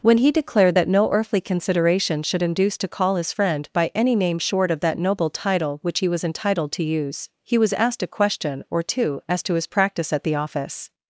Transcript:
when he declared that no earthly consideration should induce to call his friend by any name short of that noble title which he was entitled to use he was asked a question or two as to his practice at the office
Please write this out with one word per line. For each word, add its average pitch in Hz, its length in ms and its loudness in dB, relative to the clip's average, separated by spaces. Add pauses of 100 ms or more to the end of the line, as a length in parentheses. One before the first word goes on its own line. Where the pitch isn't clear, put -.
when 233 160 6
he 262 140 4
declared 196 460 4
that 175 120 2
no 196 240 2
earthly 214 300 0
consideration 175 800 0
should 175 200 -2
induce 185 340 0
to - 120 -6
call 190 280 -2
his 170 160 -4
friend 165 420 -2
by 170 240 0
any 247 180 2
name 180 260 2
short 190 300 0
of 156 120 -2
that 165 160 0
noble 175 320 0
title 165 540 -2
which 175 160 -2
he 185 100 0
was 170 140 -2
entitled 170 500 -2
to 165 100 -4
use 156 460 -4 (140)
he - 140 0
was 220 140 2
asked 233 320 -2
a 175 40 -4
question 156 600 -2
or 170 140 -2
two 165 460 -2
as 175 140 0
to 180 100 -2
his 165 140 0
practice 190 440 -2
at 147 140 -2
the 151 100 0
office 147 540 -6 (200)